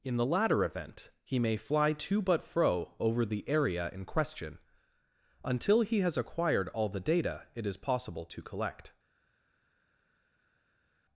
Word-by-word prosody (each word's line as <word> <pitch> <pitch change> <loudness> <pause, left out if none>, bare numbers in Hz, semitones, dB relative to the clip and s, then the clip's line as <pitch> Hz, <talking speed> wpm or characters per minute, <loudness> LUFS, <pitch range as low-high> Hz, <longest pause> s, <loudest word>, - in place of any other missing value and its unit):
In 125 -3 -2
the 120 - +3
latter - - +3
event - - -7
he 130 - -2
may 115 -2 +2
fly 150 +7 +2
to 195 +8 0
but 180 -3 +3
fro 90 - +1
over 115 +1 +2
the 105 -2 -4
area 105 - +1
in 95 0 -10
question - - -3 0.9
until 165 - +4
he 225 -1 +1
has 180 -4 +1
acquired 165 - 0
all 110 -1 -1
the 100 - -5
data 160 - 0
it 115 -3 -5
is 95 -2 -3
possible 125 -6 -3
to 85 - -11
collect. - - -6
125 Hz, 145 wpm, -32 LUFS, 105-155 Hz, 0.9 s, until